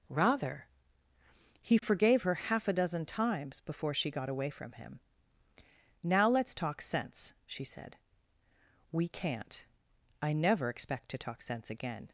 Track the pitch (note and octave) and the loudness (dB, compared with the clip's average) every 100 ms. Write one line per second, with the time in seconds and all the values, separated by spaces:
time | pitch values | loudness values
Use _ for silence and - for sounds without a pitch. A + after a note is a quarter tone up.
0 | _ C3 G3 C4+ C#3+ C3+ - _ _ _ | _ 2 4 4 -2 -6 -14 _ _ _
1 | _ _ _ - _ _ - A3+ - G3 | _ _ _ -20 _ _ 4 4 4 4
2 | G#3+ B3+ F#3 F3 - A3+ G#3 F3+ F3+ E3+ | 6 6 4 -2 0 0 0 0 0 0
3 | D#3+ - A#3 F3+ C#3+ - - - D3+ C#3+ | -4 -2 0 0 -6 -10 -10 -4 -2 -2
4 | D3+ C#3 C3 C3 C#3 - A#2 A#2 - - | -2 -4 -4 -4 -4 -6 -12 -12 -16 -16
5 | _ _ _ _ _ - - _ _ _ | _ _ _ _ _ -20 -20 _ _ _
6 | E3+ F#3 G#3+ B3+ B3+ - D#3 D3 - D3+ | 2 6 6 4 2 -2 -2 0 0 0
7 | - - - _ - - C3+ - - - | -2 -6 -6 _ -14 -6 -6 -6 -12 -18
8 | _ _ _ _ _ _ _ _ _ D#3+ | _ _ _ _ _ _ _ _ _ -2
9 | E3+ - E3+ A2 - - - _ _ _ | -2 -2 -2 -2 -6 -12 -14 _ _ _
10 | _ _ D3+ D3+ E3+ G#3 B2 - - C3+ | _ _ -2 2 2 2 0 -2 -4 -4
11 | - B2+ - A#2 - A#2 - A2+ B2+ G#2 | -6 -8 -8 -4 -4 -4 -6 -6 -6 -8
12 | - | -12